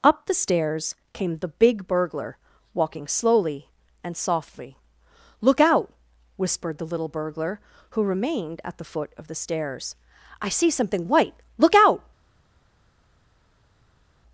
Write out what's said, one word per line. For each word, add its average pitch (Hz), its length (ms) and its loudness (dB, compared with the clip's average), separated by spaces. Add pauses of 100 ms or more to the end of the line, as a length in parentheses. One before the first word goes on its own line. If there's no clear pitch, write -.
Up 302 220 4
the 392 80 -2
stairs 160 600 -2 (180)
came 170 240 -4
the 175 100 -6
big 214 400 2
burglar 160 500 -2 (360)
walking 156 320 -2
slowly 170 640 0 (360)
and 175 140 -8
softly. 147 640 -6 (640)
"Look 262 200 4
out!" 294 320 4 (440)
whispered 175 420 -4
the 165 80 -6
little 160 200 -4
burglar, 156 520 -6 (320)
who 220 100 -2
remained 196 640 -2
at - 160 -10
the 160 60 -12
foot 151 340 -6
of 156 100 -18
the 160 80 -10
stairs. 156 600 -6 (440)
"I - 80 -6
see 339 220 2
something 196 360 -2
white! 254 360 0 (160)
Look 320 180 6
out!" 403 300 6 (2250)